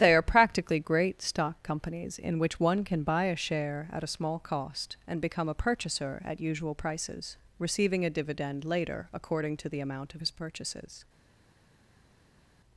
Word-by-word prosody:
They 170 -3 +12
are 160 - +8
practically 190 -7 +6
great 165 +4 +2
stock 155 -1 0
companies 165 +3 -5
in 170 -3 -2
which 165 0 +1
one 175 +4 +4
can 175 -6 -1
buy 165 +4 +3
a 180 -2 +2
share 150 -2 -2
at 160 - -4
a - - -4
small 160 +2 -2
cost 145 -4 -4
and 165 - -3
become 170 0 -1
a 155 - -1
purchaser 160 - -1
at 155 0 -6
usual 160 -1 -2
prices, 160 +1 -5 0.2
receiving 190 +2 +2
a 170 - +3
dividend 145 -2 -3
later 170 0 -2
according 155 -2 -2
to 155 - -7
the 150 -1 -4
amount 140 +2 -6
of 160 - -10
his 165 -1 +2
purchases. 160 +1 -8
160 Hz, 165 wpm, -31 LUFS, 150-170 Hz, 0.2 s, They